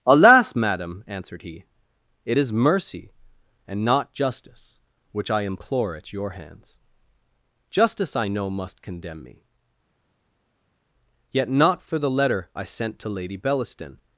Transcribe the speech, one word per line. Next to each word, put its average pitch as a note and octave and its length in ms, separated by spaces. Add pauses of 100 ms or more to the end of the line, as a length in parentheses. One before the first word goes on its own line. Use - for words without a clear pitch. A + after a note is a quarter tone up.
"Alas! G#3 500
madam," F#2+ 500
answered F#2 380
he, D#2+ 220 (600)
"it B2 140
is C3 160
mercy, A#2+ 580 (560)
and G2+ 160
not B2+ 300
justice, - 640 (320)
which G#2 180
I G#2+ 120
implore G2 560
at - 160
your G2+ 180
hands. E2+ 480 (920)
Justice G#3 460
I A2 140
know G2+ 200
must F#2+ 320
condemn E2+ 440
me. A#1+ 180 (1900)
Yet C3 180
not D3+ 320
for - 180
the C#3+ 120
letter C3 440
I G2 100
sent A2 340
to A2 100
Lady F#2+ 280
Bellaston. G#2+ 640 (160)